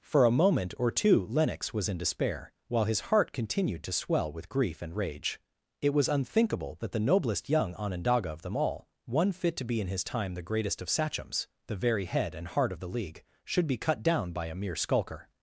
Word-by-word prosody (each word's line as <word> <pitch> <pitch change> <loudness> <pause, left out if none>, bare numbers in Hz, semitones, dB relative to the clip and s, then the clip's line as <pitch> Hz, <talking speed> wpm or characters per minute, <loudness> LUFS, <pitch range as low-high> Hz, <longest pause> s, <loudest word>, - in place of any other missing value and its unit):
For 140 -5 +5
a 120 +1 +5
moment 160 - +4
or 120 - +3
two 115 - +5
Lennox 155 -1 0
was 105 -4 +1
in 95 -4 -3
despair, 85 -1 -1 0.2
while 115 -2 +2
his 110 - -1
heart 215 -1 +5
continued 115 - -2
to - - -6
swell 75 - +1
with 80 +2 -11
grief 130 - -1
and 85 -1 -8
rage. 90 -8 -3 0.4
It 145 0 +2
was 145 -3 +4
unthinkable 140 - +1
that - - -5
the 110 - -1
noblest 120 - +2
young 140 - +2
Onondaga 100 +2 0
of 80 +1 -8
them - - -5
all, - - -1 0.2
one 160 +11 +2
fit 175 -2 -1
to 130 - -3
be 115 -1 -1
in 100 - -2
his 95 0 -1
time 105 -7 -3
the 90 - -6
greatest 110 +3 -2
of 90 - -7
sachems, 155 +6 0 0.2
the - - -4
very 105 0 +1
head - - -1
and 85 +2 -8
heart 90 +1 +1
of 90 - -7
the 90 - -7
League, 90 -6 -6 0.2
should 180 -3 +1
be 130 -3 0
cut 155 +7 0
down 165 - +1
by 85 -1 -4
a 80 0 -7
mere 95 -4 -4
skulker. - - -1
110 Hz, 220 wpm, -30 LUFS, 90-145 Hz, 0.4 s, For